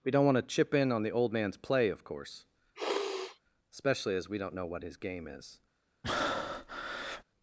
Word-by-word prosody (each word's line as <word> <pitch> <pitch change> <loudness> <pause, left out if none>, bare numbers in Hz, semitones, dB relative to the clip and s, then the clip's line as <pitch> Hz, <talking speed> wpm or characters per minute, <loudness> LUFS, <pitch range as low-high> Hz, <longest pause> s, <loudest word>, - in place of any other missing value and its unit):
We 130 - +1
don't 140 0 +7
want 140 -3 +8
to - - +5
chip 155 +5 +2
in 135 -3 +6
on 115 -2 +2
the 110 - 0
old 120 -1 +3
man's 105 -4 0
play, 135 +4 +4
of - - -6
course, - - -10 1.3
especially 135 -7 +1
as 90 0 -3
we 105 +1 -3
don't 95 -2 -5
know 90 -1 -4
what 85 0 -7
his 85 - -10
game 90 -5 -7
is." - - -14
110 Hz, 180 wpm, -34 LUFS, 95-135 Hz, 1.3 s, want